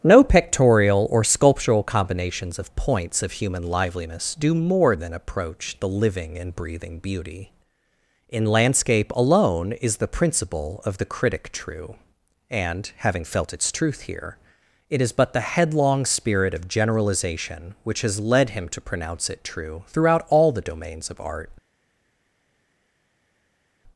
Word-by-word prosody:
No 220 - +11
pictorial 115 - +5
or 115 -1 +3
sculptural 135 -3 +5
combinations 90 -3 -3
of - - -11
points 85 - -1
of - - -5
human 90 -4 -5
liveliness 85 - -4
do 155 +1 +1
more 175 +2 +3
than 85 +1 -10
approach 85 0 -8
the 100 - -3
living 95 -4 -3
and 90 0 -10
breathing 85 +1 -10
beauty. 90 0 -9 0.8
In 110 -2 -3
landscape 110 0 +3
alone 120 - +3
is 120 -3 -2
the - - -2
principle 95 - -2
of 105 -3 -4
the - - -3
critic - - -3
true; - - -11 0.5
and, 90 +2 -4
having 95 -6 -2
felt 80 - -4
its - - 0
truth 155 -5 -2
here, - - -11 0.5
it 145 -3 0
is 120 - 0
but 130 +1 +2
the 125 - -2
headlong 145 -6 +2
spirit 95 -5 +1
of 85 +3 -10
generalization 100 -4 -2
which 110 -2 -4
has 105 -4 -1
led 125 +4 +3
him 105 -6 -8
to - - -8
pronounce 85 -2 -5
it - - -12
true 80 +2 -10
throughout 165 +1 +2
all 155 +1 +6
the 95 -8 -7
domains 80 0 -9
of - - -15
art. - - -10
100 Hz, 145 wpm, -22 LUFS, 85-125 Hz, 0.8 s, No